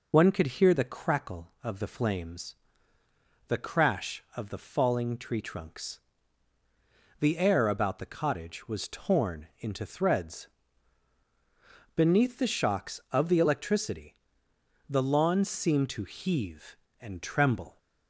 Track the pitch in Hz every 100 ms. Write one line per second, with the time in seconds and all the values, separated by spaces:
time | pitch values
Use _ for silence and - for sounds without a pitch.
0 | _ 151 185 190 147 - 185 160 127 -
1 | - 143 - 87 82 _ 120 98 104 -
2 | 117 95 82 85 - - _ _ _ _
3 | _ _ _ _ _ 120 - - 147 92
4 | - - _ - 101 - - - 127 120
5 | 120 117 - 113 - - 85 - - -
6 | _ _ _ _ _ _ _ _ _ _
7 | _ _ 151 160 190 170 110 104 101 -
8 | - - 151 95 82 - - 107 - -
9 | - 180 104 80 78 _ 113 98 107 -
10 | 190 120 82 - - _ _ _ _ _
11 | _ _ _ _ _ _ _ - _ -
12 | 165 185 247 - 247 - 117 98 - -
13 | _ 131 165 175 156 143 - 208 - 82
14 | 73 _ _ _ _ _ _ _ - 135
15 | 131 147 160 185 196 - 175 147 135 -
16 | 98 - 190 165 95 78 - - _ _
17 | 117 90 - - 143 107 82 _ _ _